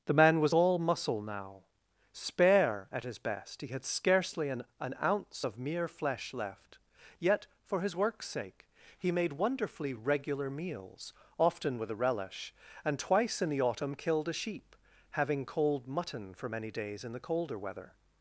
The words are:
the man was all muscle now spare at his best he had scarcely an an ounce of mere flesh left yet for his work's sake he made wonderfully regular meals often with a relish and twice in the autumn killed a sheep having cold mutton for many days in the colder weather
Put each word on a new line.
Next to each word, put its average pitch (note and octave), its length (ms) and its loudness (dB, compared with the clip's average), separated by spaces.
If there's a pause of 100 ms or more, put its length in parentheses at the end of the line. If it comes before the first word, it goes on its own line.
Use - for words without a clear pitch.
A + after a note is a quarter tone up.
the D3+ 80 0
man D#3 260 8
was D3+ 140 4
all F3 260 6
muscle D#3+ 440 0
now G2 420 -8 (480)
spare E3+ 760 4
at A#2+ 140 -6
his A#2+ 140 -8
best - 440 -6
he C3+ 60 -8
had B2+ 160 -6
scarcely F3 640 2
an B2 160 -4 (160)
an C3+ 220 -4
ounce F#3 420 0
of A2 160 -4
mere D#3+ 300 -4
flesh - 480 -4
left G2+ 420 -8 (420)
yet F#3+ 280 2 (180)
for F#3 160 -2
his F#3 140 -4
work's G#3 340 -2
sake - 380 -8 (320)
he F3+ 120 0
made F3 220 0
wonderfully F3 640 -2
regular C#3 560 0
meals C3+ 640 -8 (260)
often D#3 400 2
with A2 100 -2
a A2 60 -4
relish G#2+ 580 -2 (320)
and D3 140 0
twice A3 420 2
in F3 80 2
the C#3 140 2
autumn C3+ 320 0
killed D#3 340 0
a D#3+ 40 -4
sheep - 420 -8 (360)
having C#3+ 360 0
cold D3 400 0
mutton B2+ 480 -6
for - 120 -8
many A2 220 -4
days G#2 340 -6
in A#2 100 -8
the B2+ 60 -8
colder E3 380 -4
weather F#2+ 380 -8 (260)